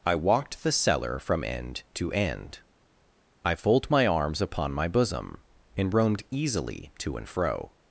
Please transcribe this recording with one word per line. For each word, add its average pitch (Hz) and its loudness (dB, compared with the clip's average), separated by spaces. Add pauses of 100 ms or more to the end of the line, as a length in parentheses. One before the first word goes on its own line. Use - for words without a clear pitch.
I 87 4
walked 98 0
the 160 2
cellar 65 0
from 82 0
end 62 -6 (100)
to - -4
end. 71 -4 (880)
I 85 2
fold 117 2
my 139 4
arms 78 2
upon 78 -2
my 76 -2
bosom, 85 0 (380)
and 95 0
roamed 110 4
easily 104 -4
to 69 -6
and 55 -10
fro. 55 -2 (200)